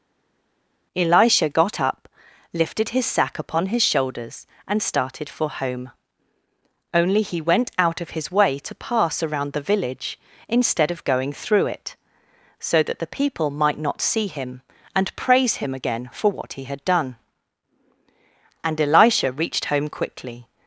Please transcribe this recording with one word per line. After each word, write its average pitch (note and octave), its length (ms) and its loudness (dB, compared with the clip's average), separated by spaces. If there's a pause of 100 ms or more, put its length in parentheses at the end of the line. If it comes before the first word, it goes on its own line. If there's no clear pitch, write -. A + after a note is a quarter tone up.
(960)
Elisha F3 540 4
got E3+ 300 2
up, - 280 -2 (440)
lifted F3 380 -2
his B3 160 0
sack - 320 0
upon E3 300 -2
his A3+ 160 0
shoulders, A#2+ 640 -2 (180)
and G#3 160 0
started - 480 -2
for - 180 -2
home. B2+ 440 -4 (1000)
Only F#3 300 4
he F3+ 180 -4
went F3 380 2
out E3+ 240 0
of E3 100 -8
his - 200 -6
way F3+ 280 4
to - 140 -12
pass - 480 0
around C#3+ 320 -2
the C#3+ 80 -2
village D3 560 -4 (300)
instead A#3 420 2
of F3 140 -6
going C3 280 0
through F3+ 360 0
it, - 280 -8 (600)
so - 240 0
that - 160 -2
the E3 80 -4
people E3+ 460 -2
might D3 280 0
not D3+ 220 -4
see A3 280 -2
him B2+ 340 -8 (340)
and F#3+ 180 2
praise B3+ 420 2
him C3+ 180 -4
again B2 400 -4
for G#3 180 2
what - 220 -8
he C3+ 100 -8
had C#3 220 -8
done. D3 300 0 (1500)
And D#3 160 -2
Elisha D#3 500 4
reached C#3+ 360 -4
home D3 240 0
quickly. - 580 -8 (200)